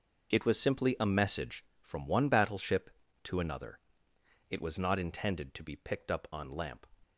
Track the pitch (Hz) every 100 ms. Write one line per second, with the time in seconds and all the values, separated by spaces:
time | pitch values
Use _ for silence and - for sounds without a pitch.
0 | _ _ _ 113 117 110 139 135 131 -
1 | 107 98 101 - 64 - _ _ - 80
2 | 69 98 143 120 98 101 - 95 - _
3 | _ _ - 90 82 65 58 - _ _
4 | _ _ _ _ _ - 82 80 90 98
5 | 87 - 104 87 67 - 80 71 - 104
6 | - 82 - 78 73 80 78 58 - -
7 | _